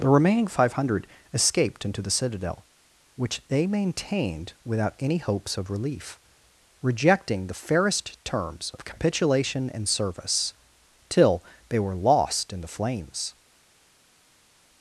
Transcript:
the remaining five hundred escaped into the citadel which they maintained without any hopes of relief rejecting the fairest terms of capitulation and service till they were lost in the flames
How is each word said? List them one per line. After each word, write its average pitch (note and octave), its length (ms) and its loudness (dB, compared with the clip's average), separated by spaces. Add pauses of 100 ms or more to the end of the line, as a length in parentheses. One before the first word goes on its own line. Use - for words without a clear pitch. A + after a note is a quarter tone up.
the C3+ 80 4
remaining F#3 380 6
five B2 260 2
hundred A#2+ 320 0 (260)
escaped - 540 0
into G#2 160 -4
the G2 80 -6
citadel G2 560 -4 (520)
which - 320 -4
they D3 180 0
maintained F3+ 880 -4 (120)
without A2 340 -2
any D#3+ 200 -2
hopes G2+ 400 -4
of F#2 100 -8
relief G#2+ 500 -8 (600)
rejecting B2 640 2
the F2+ 80 -8
fairest - 720 -2
terms E2 480 -4
of - 100 -18
capitulation C3+ 840 0
and G#2+ 180 -6
service - 680 -2 (520)
till G#2+ 360 4 (260)
they B2 80 0
were G2 180 -2
lost G2+ 560 2
in F#2 100 -10
the - 120 -12
flames G#2 600 -6 (1500)